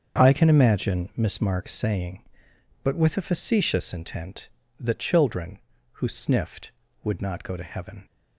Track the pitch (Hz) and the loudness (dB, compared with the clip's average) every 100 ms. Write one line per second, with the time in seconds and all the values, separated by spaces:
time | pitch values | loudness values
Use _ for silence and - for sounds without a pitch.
0 | _ - 127 139 160 151 120 104 - 90 | _ 4 4 6 6 6 6 4 0 -2
1 | 87 - 107 - 101 92 - - 110 98 | -4 -2 -2 0 -2 -2 -2 -2 0 -2
2 | 90 95 - - _ _ _ _ 135 165 | -4 -10 -18 -20 _ _ _ _ -6 0
3 | 160 - - 175 - 220 - 90 - 85 | 0 0 -2 -2 0 0 0 -2 -4 -8
4 | 82 87 85 - - _ _ _ 117 113 | -8 -10 -10 -12 -18 _ _ _ -4 -4
5 | - 175 139 90 85 - _ _ _ - | 0 2 2 -2 -8 -14 _ _ _ -6
6 | 120 - - 123 76 - - _ _ _ | -4 -2 0 0 -2 -12 -20 _ _ _
7 | 107 95 98 87 - 90 85 95 - 98 | -6 -4 -4 -6 -8 -8 -8 -10 -10 -16
8 | - _ _ | -18 _ _